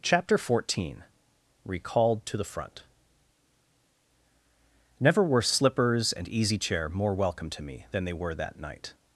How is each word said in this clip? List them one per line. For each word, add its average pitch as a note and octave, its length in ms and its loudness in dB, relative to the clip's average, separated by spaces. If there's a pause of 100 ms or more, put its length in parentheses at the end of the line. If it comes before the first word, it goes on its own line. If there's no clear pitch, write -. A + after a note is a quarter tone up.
CHAPTER F3+ 360 2
fourteen - 640 -2 (600)
Recalled A2 640 0
to - 120 -6
the G2+ 60 -4
Front - 420 -12 (2250)
Never E3 240 6
were C3 200 4
slippers A#2+ 680 2
and - 160 -6
easy A2 300 2
chair E2 320 -2
more G2+ 240 0
welcome F2+ 380 -2
to - 100 -10
me C#2 300 -12
than F#2+ 140 -2
they F2 80 -4
were E2 200 -4
that D#2 260 -8
night. - 360 -12 (200)